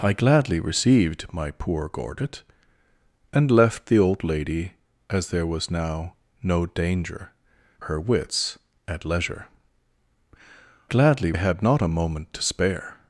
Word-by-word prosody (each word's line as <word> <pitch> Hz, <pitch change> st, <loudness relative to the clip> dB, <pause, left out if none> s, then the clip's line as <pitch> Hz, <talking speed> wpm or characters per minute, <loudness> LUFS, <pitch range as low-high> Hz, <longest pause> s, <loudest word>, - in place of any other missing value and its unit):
I 100 Hz, 0 st, +4 dB
gladly 125 Hz, -, +4 dB
received 85 Hz, +1 st, +2 dB
my 75 Hz, -4 st, -6 dB
poor 75 Hz, +1 st, -5 dB
gordit, -, -, -8 dB, 0.9 s
and 140 Hz, -1 st, +3 dB
left 115 Hz, -1 st, +5 dB
the 115 Hz, -, +5 dB
old 95 Hz, 0 st, +3 dB
lady, 80 Hz, +2 st, -3 dB, 0.4 s
as 95 Hz, -4 st, -1 dB
there 85 Hz, -2 st, -1 dB
was 80 Hz, -1 st, -3 dB
now 80 Hz, 0 st, -5 dB, 0.3 s
no 85 Hz, -2 st, 0 dB
danger, 85 Hz, 0 st, -4 dB, 0.5 s
her 75 Hz, -, -3 dB
wits -, -, -1 dB, 0.3 s
at -, -, -8 dB
leisure; 85 Hz, +1 st, -3 dB, 1.4 s
gladly 130 Hz, -, +4 dB
I -, -, -4 dB
had 95 Hz, 0 st, -1 dB
not 135 Hz, +6 st, +4 dB
a 95 Hz, -, +2 dB
moment 80 Hz, -1 st, -3 dB
to -, -, -10 dB
spare. -, -, -1 dB
85 Hz, 135 wpm, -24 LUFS, 80-100 Hz, 1.4 s, left